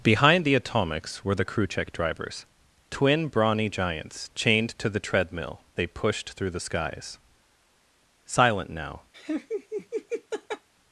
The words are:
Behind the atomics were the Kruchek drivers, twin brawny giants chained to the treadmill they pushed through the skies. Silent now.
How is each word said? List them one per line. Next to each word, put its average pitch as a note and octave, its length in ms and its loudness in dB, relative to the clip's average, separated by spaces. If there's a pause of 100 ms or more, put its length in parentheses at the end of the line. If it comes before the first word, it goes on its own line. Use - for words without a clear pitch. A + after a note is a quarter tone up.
Behind C#3+ 420 6
the C#3 100 4
atomics E2+ 680 -2
were G2 120 0
the F#2+ 100 0
Kruchek - 460 -2
drivers, - 560 -6 (420)
twin D3 380 2
brawny A2 420 2
giants - 640 -6
chained A2+ 360 2 (100)
to A#2 100 -2
the G2+ 100 -2
treadmill F2 640 -2 (140)
they - 100 0
pushed - 460 -4
through F#2+ 180 -6
the F2 160 -6
skies. - 540 -6 (1040)
Silent A2 460 2
now. D#2 320 -10 (1900)